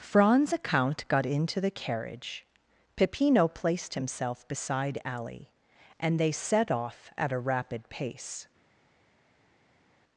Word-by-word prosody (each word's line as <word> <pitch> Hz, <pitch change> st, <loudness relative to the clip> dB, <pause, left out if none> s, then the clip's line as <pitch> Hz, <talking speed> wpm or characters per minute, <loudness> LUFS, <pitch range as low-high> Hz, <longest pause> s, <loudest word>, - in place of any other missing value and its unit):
Franz 235 Hz, +9 st, +6 dB
the 335 Hz, -, +1 dB
count 135 Hz, -, +1 dB
got 135 Hz, -3 st, +3 dB
into 155 Hz, +7 st, 0 dB
the 195 Hz, 0 st, +1 dB
carriage. 115 Hz, -, -6 dB, 0.5 s
Peppino 235 Hz, 0 st, +5 dB
placed 170 Hz, +1 st, -2 dB
himself 125 Hz, -1 st, -4 dB
beside 140 Hz, 0 st, -3 dB
Ali, 120 Hz, -, -8 dB, 0.5 s
and 165 Hz, 0 st, +1 dB
they 160 Hz, -1 st, +3 dB
set 215 Hz, +9 st, +1 dB
off 120 Hz, 0 st, -4 dB
at 150 Hz, -4 st, 0 dB
a 125 Hz, -, 0 dB
rapid 125 Hz, -2 st, -3 dB
pace. -, -, -8 dB
145 Hz, 120 wpm, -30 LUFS, 125-190 Hz, 0.5 s, Franz